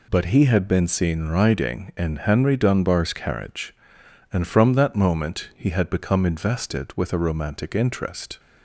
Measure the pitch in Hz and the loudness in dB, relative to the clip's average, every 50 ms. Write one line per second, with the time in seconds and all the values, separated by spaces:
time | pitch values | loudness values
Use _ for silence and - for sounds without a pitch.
0 | _ - - 90 85 87 104 139 147 131 117 104 92 98 95 92 87 85 - - | _ 0 0 0 0 4 4 4 6 6 4 2 2 2 2 2 2 0 0 -2
1 | 92 85 80 80 80 78 80 92 104 113 113 90 71 60 62 - 90 92 - - | -2 -2 -2 -2 -4 -2 0 2 4 4 2 2 0 -4 -6 -8 -12 -12 -6 -4
2 | 87 80 78 76 - - 104 120 131 139 139 127 - 98 98 95 90 92 90 87 | -4 -4 -4 -2 0 2 2 4 4 2 2 2 2 2 4 2 2 2 2 2
3 | 82 - - - - - - 55 50 - _ - - - _ _ _ _ _ - | 0 -2 -6 -6 -6 -6 -6 -6 -10 -12 _ -14 -14 -14 _ _ _ _ _ -20
4 | - - - _ _ _ - 92 85 - - 110 110 127 127 131 143 - - 101 | -20 -20 -20 _ _ _ -4 -4 -4 2 4 4 4 6 4 2 0 0 2 2
5 | 98 90 82 80 76 78 - - - - _ _ - 98 82 95 90 - - 85 | 2 2 2 0 -4 -6 -8 -10 -14 -14 _ _ -6 -4 -2 -2 -2 -2 -4 -6
6 | - - 98 95 92 90 82 78 - - 73 62 - - 76 67 69 - - - | -2 0 0 2 2 0 0 0 -2 -2 -2 -2 -6 -8 -8 -8 -8 -8 -4 -6
7 | 92 - - 85 85 82 78 78 76 76 76 - 87 - - 107 120 127 120 - | -4 -2 -2 -2 0 -2 -2 -2 -4 -6 -6 -8 -10 -6 -2 -2 -2 -2 -2 -6
8 | - - 90 - - - - _ _ _ _ _ | -10 -10 -10 -12 -14 -16 -18 _ _ _ _ _